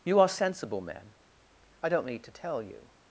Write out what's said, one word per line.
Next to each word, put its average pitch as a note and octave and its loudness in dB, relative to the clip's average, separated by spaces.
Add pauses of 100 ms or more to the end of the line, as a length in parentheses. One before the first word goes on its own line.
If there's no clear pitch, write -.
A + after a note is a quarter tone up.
You F#3+ 6
are F#3+ 10
sensible F3+ -2
men. F#2 -12 (720)
I E3 0
don't E3 2
need B2 -8
to - -18
tell D#3 -6
you. - -14 (180)